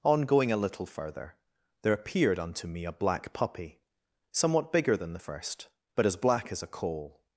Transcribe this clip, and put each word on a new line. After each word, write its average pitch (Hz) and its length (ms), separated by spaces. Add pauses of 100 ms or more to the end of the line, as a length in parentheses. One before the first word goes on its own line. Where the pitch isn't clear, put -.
"On 151 200
going 135 280
a 107 60
little 98 300
further, 78 480 (480)
there 107 100
appeared 104 460
unto 85 280
me 85 180
a 85 60
black - 420
puppy, - 480 (500)
somewhat 160 420
bigger 135 240
than 82 160
the 85 60
first, - 520 (280)
but 117 100
as 98 80
black 123 380
as - 100
a - 60
coal. 78 560 (120)